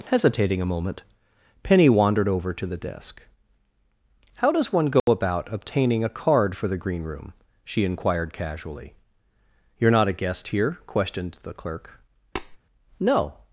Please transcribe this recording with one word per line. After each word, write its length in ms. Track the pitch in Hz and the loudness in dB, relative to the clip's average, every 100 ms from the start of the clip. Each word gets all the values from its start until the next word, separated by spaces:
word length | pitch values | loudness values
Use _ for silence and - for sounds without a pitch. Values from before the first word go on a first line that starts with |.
| - | 0
Hesitating 540 | 254 151 117 101 92 | 2 2 2 0 0
a 100 | 90 | -2
moment, 320 | 85 90 - _ _ _ _ _ _ | -2 -4 -8 _ _ _ _ _ _
Penny 240 | - 190 151 | 2 6 8
wandered 400 | 107 101 107 101 | 6 4 2 0
over 260 | 92 90 | -2 -4
to 120 | 87 | -6
the 120 | 92 87 | -8 -8
desk. 460 | - - - - - _ _ _ _ _ _ _ _ _ _ | -10 -12 -16 -18 -20 _ _ _ _ _ _ _ _ _ _
"How 160 | - 262 | -2 0
does 220 | 330 269 | 2 0
one 140 | 180 151 | 0 2
go 240 | 139 - | 2 2
about 420 | 110 92 87 - | 2 0 -2 -4
obtaining 500 | 107 - 139 127 113 | -10 -4 0 0 0
a 60 | 113 | -2
card 480 | - - 139 101 90 | -2 2 2 2 -2
for 100 | 101 | -4
the 100 | 92 | -2
Green 260 | 95 87 | -4 -4
Room?" 300 | 80 73 71 - _ _ | -6 -10 -14 -20 _ _
she 220 | - - | -6 -2
inquired 480 | 95 90 98 87 85 | -2 0 0 0 -4
casually. 600 | - 80 78 82 73 65 - _ _ _ _ _ _ _ _ | -6 -8 -8 -12 -14 -16 -20 _ _ _ _ _ _ _ _
"You're 140 | 113 | 4
not 160 | 113 101 | 4 2
a 120 | 90 | 0
guest 280 | 92 90 - | -4 -4 -4
here?" 320 | 101 117 175 - | -2 -2 -4 -4
questioned 500 | 107 95 - 90 - | -2 -2 -4 -8 -10
the 100 | 85 | -14
clerk. 480 | - 87 82 - - _ _ _ - - - _ _ _ _ | -12 -10 -10 -14 -20 _ _ _ -12 -12 -20 _ _ _ _
"No." 360 | 196 262 73 - _ | 0 2 0 -10 _